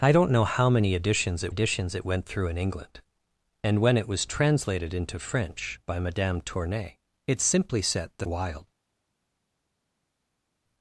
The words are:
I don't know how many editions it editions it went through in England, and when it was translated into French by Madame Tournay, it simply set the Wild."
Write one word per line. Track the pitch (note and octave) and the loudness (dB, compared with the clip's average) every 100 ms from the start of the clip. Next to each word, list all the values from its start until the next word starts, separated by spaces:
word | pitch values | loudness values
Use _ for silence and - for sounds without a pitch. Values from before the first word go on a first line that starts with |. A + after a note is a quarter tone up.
I | C3+ | 6
don't | D#3+ F3+ | 6 6
know | B2 | 4
how | G#2+ - B2+ | 4 4 4
many | A#2+ G2+ | 6 4
editions | F2+ F#2+ G#2+ - F2 | 2 2 0 0 -2
it | F2 | -4
editions | F2+ A2 - F#2 | -2 -2 0 -4
it | F#2 | -4
went | - F#2 - | -2 -2 -2
through | - F2+ | -4 -2
in | E2 | -2
England, | F#2+ F2+ - - _ _ _ _ _ _ | -4 -4 -12 -20 _ _ _ _ _ _
and | G#2+ G#2 | 0 4
when | A#2 A#2+ | 4 4
it | G#2 | 0
was | F#2+ - | -6 -6
translated | - D3 D3 - F#2 E2 | 0 2 2 0 -4 -4
into | F2+ E2+ - | -4 -6 -8
French | - C3+ E2+ - - - - | -4 -4 -4 -8 -12 -12 -8
by | F2+ | -4
Madame | F2+ E2+ F#2+ F2 | -4 -2 -2 -2
Tournay, | - F#2+ E2+ A2 F#2 _ _ _ - | -4 -6 -4 -6 -8 _ _ _ -4
it | C3 | -2
simply | - F#3 - A#2 | 2 0 0 -2
set | - G2 E2 - | -2 -4 -6 -8
the | |
Wild." | F#2 E2+ F#2 D#2 - _ _ _ _ _ _ _ _ _ _ _ _ _ _ _ _ _ _ _ _ _ | -6 -4 -4 -8 -16 _ _ _ _ _ _ _ _ _ _ _ _ _ _ _ _ _ _ _ _ _